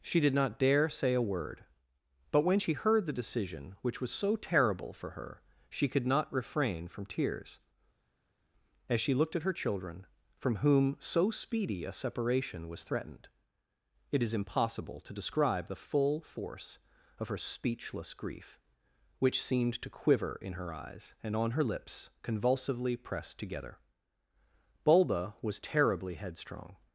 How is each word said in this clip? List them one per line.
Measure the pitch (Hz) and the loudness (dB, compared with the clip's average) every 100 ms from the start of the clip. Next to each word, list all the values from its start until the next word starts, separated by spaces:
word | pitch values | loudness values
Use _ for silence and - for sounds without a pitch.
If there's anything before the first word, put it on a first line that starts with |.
She | - 170 | 2 4
did | 147 | 4
not | 135 135 107 | 4 2 2
dare | 135 139 151 | 4 4 2
say | - 131 | 0 2
a | 127 | 2
word; | 110 92 67 - - _ _ _ _ _ _ | 2 -2 -4 -8 -16 _ _ _ _ _ _
but | 147 | 2
when | 165 196 | 4 2
she | - | 2
heard | 143 214 220 170 | 0 2 2 2
the | 127 | -4
decision | 113 123 92 80 76 98 | -2 -2 -2 -4 -10 -4
which | 123 - | -4 -2
was | 123 | -4
so | - 202 214 | -2 0 -2
terrible | - 170 120 95 69 | 2 4 4 2 -6
for | - 82 | -8 -10
her, | - - - _ _ _ | -8 -10 -12 _ _ _
she | - 135 | -2 0
could | 139 123 | 0 2
not | 139 - | 0 0
refrain | 135 - 151 127 82 87 | -4 -2 0 0 0 -6
from | - 101 | -10 -8
tears. | - 127 58 - - _ _ _ _ _ _ _ _ _ _ _ _ - | 0 0 0 -8 -20 _ _ _ _ _ _ _ _ _ _ _ _ -2
As | 120 | 0
she | - | 2
looked | 131 151 | 2 2
at | 175 | 0
her | 165 | -2
children, | 175 123 101 90 87 - _ _ _ | -2 -2 -2 -4 -10 -16 _ _ _
from | 131 107 | -2 2
whom | 147 139 139 139 | 6 6 4 0
so | - 170 202 | -2 2 2
speedy | - - 226 185 92 | 0 -4 -2 -2 -2
a | 85 | -4
separation | - 123 123 120 131 - 90 82 | -4 -4 -2 0 0 0 -8 -8
was | 85 | -8
threatened, | - 120 - 71 - _ _ _ _ _ _ _ _ | -4 -4 -4 -14 -20 _ _ _ _ _ _ _ _
it | 139 | 0
is | 113 | 2
impossible | 107 101 135 117 - 87 - | 0 0 0 0 -2 -8 -12
to | - | -10
describe | 101 - - 139 92 | -8 -4 0 2 0
the | 90 95 | -4 -10
full | - 147 139 151 | -2 0 2 0
force | - - 95 - - - _ _ _ - | -6 -8 -8 -8 -14 -18 _ _ _ -8
of | 113 | -4
her | 101 | -4
speechless | - - 123 117 - 101 - | -4 -2 -2 -2 -6 -8 -8
grief, | - 98 - - - _ _ _ _ _ _ | -8 -8 -8 -14 -20 _ _ _ _ _ _
which | 131 - | 2 2
seemed | - 127 120 - | 0 2 2 0
to | - | -10
quiver | - - 127 90 - | -2 4 4 4 -4
in | 95 | -6
her | 90 87 | -6 -6
eyes | 78 - - - _ | -6 -10 -12 -16 _
and | 110 | -2
on | 110 113 | 0 0
her | 127 | 2
lips | 131 92 - - - _ | 0 0 -6 -12 -14 _
convulsively | - 110 120 143 - 123 123 | -4 0 2 2 0 -2 -2
pressed | 120 - 87 - - | -2 -4 -6 -6 -10
together. | 98 78 64 - _ _ _ _ _ _ _ _ _ _ | -6 -6 -8 -14 _ _ _ _ _ _ _ _ _ _
Bulba | 147 175 151 92 101 - | 6 6 6 2 -2 -4
was | 110 - | -4 -4
terribly | - 151 131 92 92 | -2 2 4 2 -4
headstrong. | 80 98 82 - - - 107 _ | -6 -8 -8 -12 -12 -12 -18 _